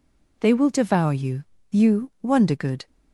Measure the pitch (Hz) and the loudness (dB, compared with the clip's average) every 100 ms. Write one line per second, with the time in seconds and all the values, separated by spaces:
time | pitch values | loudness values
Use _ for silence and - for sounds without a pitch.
0 | _ _ _ _ 214 240 285 - 220 185 | _ _ _ _ 0 2 0 0 0 0
1 | 156 139 131 131 - _ _ 202 220 208 | 0 -2 -6 -8 -12 _ _ 2 2 2
2 | 262 _ 233 269 180 143 139 131 - _ | -4 _ -2 2 2 0 -4 -8 -12 _
3 | _ | _